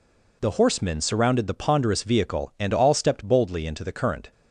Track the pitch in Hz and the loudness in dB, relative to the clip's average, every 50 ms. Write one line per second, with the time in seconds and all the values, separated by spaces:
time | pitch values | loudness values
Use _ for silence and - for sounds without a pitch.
0 | _ _ _ _ _ _ _ _ - 107 - - 226 254 - - 110 87 80 78 | _ _ _ _ _ _ _ _ -4 -2 2 2 2 2 2 0 -2 -2 -2 -2
1 | - - 117 107 117 120 127 123 107 95 - _ - - 151 147 127 110 95 - | -4 -2 0 2 2 2 2 0 -2 -4 -6 _ 0 0 0 2 2 0 -2 -2
2 | - 104 120 110 90 - 92 76 71 - _ - 104 98 101 - 123 143 147 - | -2 0 0 0 0 0 -4 -6 -6 -6 _ -6 -4 -2 2 2 4 4 2 2
3 | - 147 127 - - 98 127 127 117 90 90 85 78 80 78 - 80 90 - - | 0 -2 -2 -2 0 2 2 2 2 0 -4 -6 -4 -6 -6 -6 -8 -10 -6 -4
4 | - 113 78 - - - _ _ _ _ | -4 -4 -4 -4 -10 -20 _ _ _ _